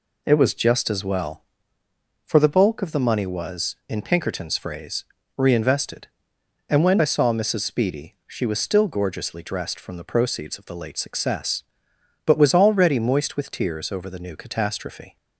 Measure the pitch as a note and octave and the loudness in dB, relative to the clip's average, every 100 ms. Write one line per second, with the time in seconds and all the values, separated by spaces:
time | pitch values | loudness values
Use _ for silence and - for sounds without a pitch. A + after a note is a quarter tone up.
0 | _ _ - D3+ B2 - A#2 A#2 - G2 | _ _ 2 4 4 2 2 2 -2 -4
1 | F#2+ F#2+ D#2 D2+ _ _ _ _ _ _ | -2 -2 -4 -8 _ _ _ _ _ _
2 | _ _ _ D3+ D3 F#3 G3+ A3+ E3+ D3+ | _ _ _ 4 4 4 4 2 -4 0
3 | B2 A2 F#2+ F2+ E2 F2+ - - - G#2+ | 2 0 -2 -4 -6 -6 -8 -10 -6 -6
4 | - F3 B2 - E2 - E2+ D#2 D#2 - | 0 0 0 -6 -8 -6 -6 -8 -10 -12
5 | _ _ _ - C3 A#2+ A2+ C#3 - - | _ _ _ 2 4 6 4 0 -2 -12
6 | - _ _ _ _ _ _ D3+ E3+ G3+ | -18 _ _ _ _ _ _ 2 4 4
7 | D3+ - B2 A2+ G#2+ A2 - - G2+ D2+ | 2 2 2 2 -2 -4 -4 -2 -2 -2
8 | D#2 _ _ - A#2+ G#2+ - G#3 G#3 G2+ | -14 _ _ -4 -2 -2 2 2 2 0
9 | G2 F2+ - E2+ E2 F#2 E2+ - - F2+ | -2 -2 -8 -10 -8 -6 -6 -8 -10 -12
10 | E2+ A#2+ B2 - D2+ - - F2+ D#2 - | -2 0 0 -4 -8 -12 -12 -10 -8 -10
11 | - - C3 F#2+ - - _ _ _ _ | -8 -4 -4 -4 -4 -8 _ _ _ _
12 | _ _ - D3+ C#3+ F3 G#3 G3+ F3+ C3 | _ _ 0 4 6 6 6 6 2 2
13 | A2+ C#3 - - - - F#2+ D#2+ - F#2+ | 2 0 -2 -6 -8 -2 -2 -2 -6 -6
14 | F#2 F2+ F2+ D#2+ - - G#2 - - - | -6 -8 -10 -10 -6 -2 -2 -4 -10 -12
15 | - _ _ | -18 _ _